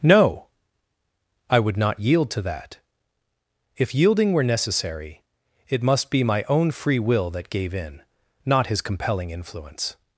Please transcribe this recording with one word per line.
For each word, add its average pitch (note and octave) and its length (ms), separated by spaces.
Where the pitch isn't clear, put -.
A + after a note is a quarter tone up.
No! D#3 460
I B2 100
would G#2 180
not G#2+ 220
yield C3+ 320
to A2 100
that! F2 380
If B2 180
yielding G3+ 380
were D#3 100
necessary, F2+ 800
it B2 140
must C3 260
be C3+ 140
my G#2+ 260
own D#3+ 220
free C#3 280
will G#2+ 320
that F2 180
gave F#2 240
in, D#2 280
not C3+ 220
his G#2 140
compelling F#2 500
influence! E2 680